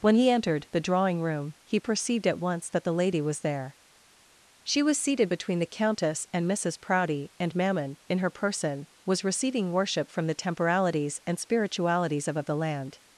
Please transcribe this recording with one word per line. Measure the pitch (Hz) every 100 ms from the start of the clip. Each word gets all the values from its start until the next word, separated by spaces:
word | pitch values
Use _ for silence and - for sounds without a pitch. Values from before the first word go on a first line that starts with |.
When | 214
he | 220 254
entered | 240 185 151 -
the | 175
drawing | 160 185 190 175
room | 165 151 143 -
he | - 214
perceived | - 214 - 233
at | 190 -
once | 175 170 -
that | 170
the | -
lady | 170 185 170
was | 147 147
there. | 156 143 131 - - - - - - - - -
She | - 285
was | 294 285
seated | - 262 196
between | 175 - 175
the | 170
countess | - 214 220 160 160 -
and | 180 170
Missus | 202 175 -
Proudie; | - 185 175 143 143 -
and | 175
mammon, | 180 190 185 139 143 -
in | 185
her | 180
person, | - 202 202 160 143 147 -
was | - 190
receiving | 190 185 262 254 180
worship | 180 196 - -
from | - 160
the | 156
temporalities | 185 165 170 180 185 160 147 - -
and | 175
spiritualities | - 233 202 - 170 175 170 147 160
of | 151
of |
the | 147 151
land. | 160 143 135 - -